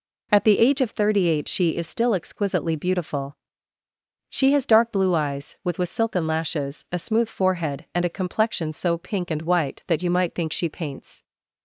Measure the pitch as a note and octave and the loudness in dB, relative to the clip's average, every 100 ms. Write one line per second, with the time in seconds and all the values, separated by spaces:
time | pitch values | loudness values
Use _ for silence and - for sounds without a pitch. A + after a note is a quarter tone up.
0 | _ _ _ G#3 A3 G3+ B3 C#4 B3 - | _ _ _ 2 4 4 4 2 -2 0
1 | G#3 G3+ F3 D#3 - - F3 - E3 - | 2 2 2 0 -2 0 0 0 -6 -2
2 | A#3+ G3 - - G3+ E3 C#3 D#3 F3 F3+ | 0 0 -4 -4 -2 0 -2 -2 0 -2
3 | E3 C#3+ C#3 - _ _ _ _ _ _ | -2 -6 -6 -12 _ _ _ _ _ _
4 | _ _ _ - C4+ C#4+ - A3 A#3 G3 | _ _ _ 0 2 2 4 4 4 0
5 | F#3+ E3+ D3 C#3 - - F3+ E3+ F3+ - | 2 2 0 -4 -8 -6 -4 -2 -4 0
6 | A3+ F3+ D#3+ D#3+ E3 D#3 C#3 - - F3 | -2 0 0 -2 -2 -4 -4 -8 -6 -6
7 | - A3 A#3 - F#3 F3+ D#3+ C#3 - F3 | 0 0 0 0 0 0 -4 -4 -4 -2
8 | F3 - F3+ - A3 - D#3 D#3 F3 E3+ | -2 -2 -4 0 -2 0 -4 -2 -2 -2
9 | - G3+ F3 D#3 D#3+ F3 C#3+ - - D#3+ | -2 -4 -2 -4 0 0 0 -8 -4 -2
10 | F3 F3 F3 - D#3+ - E3 - D3+ C3+ | 2 0 0 -2 -4 -2 -4 -4 -6 -6
11 | - - _ _ _ _ | -14 -18 _ _ _ _